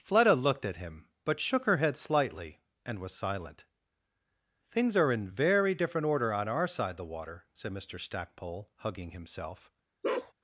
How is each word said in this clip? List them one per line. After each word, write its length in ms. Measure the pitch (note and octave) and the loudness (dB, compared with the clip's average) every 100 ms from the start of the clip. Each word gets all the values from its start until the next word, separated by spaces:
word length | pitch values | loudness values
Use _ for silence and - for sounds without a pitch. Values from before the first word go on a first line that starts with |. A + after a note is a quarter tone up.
Fleda 320 | - G#3 A3+ | 4 6 8
looked 320 | C#3+ C#3 C3+ | 6 4 2
at 120 | G#2 E2+ | -4 -6
him, 320 | F2 D#2+ - _ | -10 -12 -20 _
but 140 | - D3+ | -2 -2
shook 260 | - C4 | 0 0
her 120 | A#3+ E3+ | 2 2
head 180 | D3+ | 2
slightly 600 | C3+ - D3+ B2+ D#2+ E2 - _ _ | 0 2 2 2 -4 -12 -14 _ _
and 120 | - G#2 | -8 -6
was 160 | F#2 | -6
silent. 520 | - G2 G2 E2 - - _ _ _ _ _ _ _ _ _ _ | -4 -4 -4 -8 -16 -20 _ _ _ _ _ _ _ _ _ _
"Things 280 | A#3 A#3+ G3 | 0 2 4
are 140 | D3 | 4
in 180 | A#2 F#2+ | 2 -2
very 480 | F#2 D#3 G3+ G3 | 0 4 4 2
different 320 | F3 E3+ E3 D3+ | 0 -2 0 0
order 260 | D3 A#2 | 2 2
on 140 | G2+ G#2 | 0 0
our 220 | B2+ F3+ | 0 -2
side 280 | - G2 F2+ | -2 -4 -4
the 80 | |
water," 420 | E2+ D#2+ D#2 E2+ _ | -8 -8 -8 -12 _
said 200 | - A2 | -10 -8
Mister 260 | G2 - F2 | -8 -10 -12
Stackpole 720 | - F#2+ F2 - F2 F2 G#2 _ | -8 -8 -8 -10 -10 -10 -12 _
hugging 340 | A2 F2+ F2 | -6 -6 -12
himself. 640 | F2+ E2 - E2 F#2 - _ _ _ - - - _ | -12 -12 -10 -10 -12 -20 _ _ _ -4 -4 -6 _